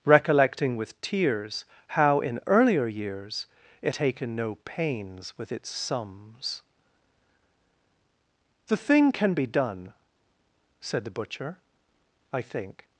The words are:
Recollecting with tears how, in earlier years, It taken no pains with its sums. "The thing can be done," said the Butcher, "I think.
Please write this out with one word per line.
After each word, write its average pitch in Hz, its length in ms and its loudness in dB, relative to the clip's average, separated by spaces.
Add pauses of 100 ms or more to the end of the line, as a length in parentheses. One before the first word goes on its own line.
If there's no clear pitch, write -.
Recollecting 143 720 4
with 110 240 -8
tears 113 640 -2 (240)
how, 147 300 4
in 120 280 -4
earlier 196 400 4
years, 104 600 -8 (360)
It - 120 0
taken 127 420 -2
no 110 300 -4
pains 101 720 -6
with 117 160 -10
its - 160 -10
sums. 110 920 -8 (2000)
"The 214 80 2
thing 294 360 6
can 196 220 2
be 139 100 2
done," 113 480 -2 (880)
said 120 240 -6
the 110 60 -8
Butcher, 135 480 -10 (720)
"I 131 80 -2
think. 104 460 -10 (120)